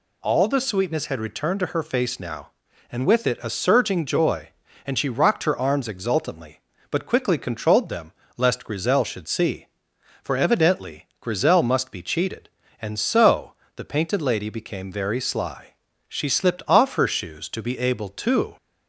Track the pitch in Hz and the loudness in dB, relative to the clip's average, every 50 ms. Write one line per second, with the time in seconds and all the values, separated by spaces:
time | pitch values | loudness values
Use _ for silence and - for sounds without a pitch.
0 | _ _ _ _ - 104 117 143 190 214 277 254 - - - 190 190 156 156 156 | _ _ _ _ -2 0 2 2 2 2 2 -2 -2 0 -2 -2 -2 0 -2 -6
1 | - - 139 120 110 110 - - - 160 190 196 190 - - 165 - - - 123 | -4 -4 -4 -4 -4 -6 -4 -4 -4 -2 -2 -2 -4 -2 -2 -4 -4 -2 -2 -2
2 | 123 117 - - 95 85 80 73 71 - _ _ _ _ _ _ _ _ - 123 | 0 -2 -4 -8 -8 -8 -8 -10 -10 -16 _ _ _ _ _ _ _ _ -6 -2
3 | 131 135 143 - - 139 120 - - 117 - - - - 202 247 - - 196 175 | 2 2 2 2 2 -2 -2 -2 -6 -8 -6 -2 2 4 4 4 4 2 -2 -2
4 | 156 127 - 139 165 135 92 78 71 - _ _ _ _ _ - _ - 135 - | -2 0 0 2 2 2 0 -2 -6 -14 _ _ _ _ _ -12 _ -6 -4 -2
5 | - 139 117 120 151 196 214 - - 160 139 - 127 135 143 143 120 117 98 90 | -2 -2 2 4 2 2 2 0 -2 -2 -2 0 0 0 0 0 -2 -6 -8 -6
6 | 92 117 123 156 - - 85 80 80 78 - _ _ _ _ _ _ _ - 143 | -2 0 0 0 0 -2 -12 -12 -16 -18 -20 _ _ _ _ _ _ _ -4 -4
7 | - - - 254 262 - 170 139 - - 117 - - 160 180 247 226 147 104 87 | 0 0 0 0 2 2 0 0 0 -4 -6 0 4 6 6 6 4 0 -8 -8
8 | 78 78 _ _ _ _ _ - 127 127 120 - - - 107 95 90 117 135 143 | -8 -12 _ _ _ _ _ 2 2 2 2 0 -6 -8 -8 -2 0 2 2 2
9 | 113 - - 95 80 - - - 175 156 92 82 - _ _ _ _ _ _ _ | 2 0 -4 -12 -8 -6 -2 0 0 0 0 -4 -10 _ _ _ _ _ _ _
10 | _ _ _ _ _ - 135 131 147 180 233 180 160 165 185 - 95 87 78 78 | _ _ _ _ _ -2 0 2 2 2 4 4 4 4 4 2 -4 -12 -12 -14
11 | - _ _ _ - 117 110 92 107 151 180 180 135 117 127 127 - - - 92 | -20 _ _ _ -4 -4 -2 2 4 6 6 6 6 4 2 0 0 -4 -10 -10
12 | 87 - - 165 185 185 - - _ _ _ _ _ _ _ _ - 107 107 - | -6 -4 -2 0 0 -2 -4 -8 _ _ _ _ _ _ _ _ -8 -6 -6 -4
13 | - - - 226 233 185 101 76 69 - _ _ _ _ _ - 104 - - 147 | -4 0 4 6 6 6 6 4 -2 -12 _ _ _ _ _ -12 -10 -4 -2 -2
14 | 165 160 - 180 156 135 117 104 104 107 101 113 - - 104 95 95 98 90 101 | -2 0 -2 -2 0 0 0 0 -2 -4 -6 -8 -8 -8 -8 -8 -8 -6 -4 -4
15 | 98 101 110 131 - - - 120 92 80 71 - - - _ _ _ _ _ _ | -2 -2 -2 -2 -4 -4 -4 -2 -4 -4 -6 -12 -18 -20 _ _ _ _ _ _
16 | _ _ - - - 139 - - - 180 180 - - - 160 208 262 269 - - | _ _ -8 -6 -4 -2 -2 0 0 0 0 0 0 4 4 4 4 4 2 0
17 | 139 107 - - - 82 78 78 - - - 113 104 117 127 110 127 127 123 107 | 0 0 0 -6 -6 -8 -12 -14 -12 -10 -8 -6 -4 -4 -4 0 0 0 0 -2
18 | 107 95 - - - 233 269 233 98 76 - _ _ _ _ _ _ | -4 -8 -8 -4 -2 0 0 0 0 -2 -8 _ _ _ _ _ _